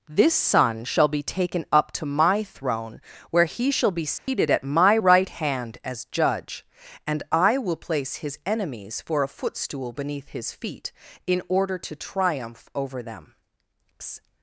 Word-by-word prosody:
This 310 - +5
Son 115 - +4
shall 150 +4 +4
be 150 0 -3
taken 180 +1 -2
up 150 0 +5
to - - -4
my 160 +9 +3
throne, 115 - -5 0.3
where 170 0 +5
He 245 - -1
shall 265 - +3
be 170 -3 -4
seated 210 - -1
at 140 - +3
my 170 +10 +5
right 185 -3 +6
hand 125 -6 -4
as 130 -3 -6
Judge, - - -1 0.4
and 150 -1 -2
I 195 +10 +4
will 180 -10 -2
place 145 -5 -3
his 150 -1 -7
enemies 135 - -3
for 150 -3 -1
a 135 - -1
footstool 130 -3 -5
beneath 140 +2 -6
his 115 - -6
feet - - -8 0.3
in 180 0 +1
order 190 0 +1
to 155 - -8
triumph 145 - -3
over 130 -3 -4
them. 105 -9 -13
150 Hz, 160 wpm, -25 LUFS, 130-180 Hz, 0.4 s, right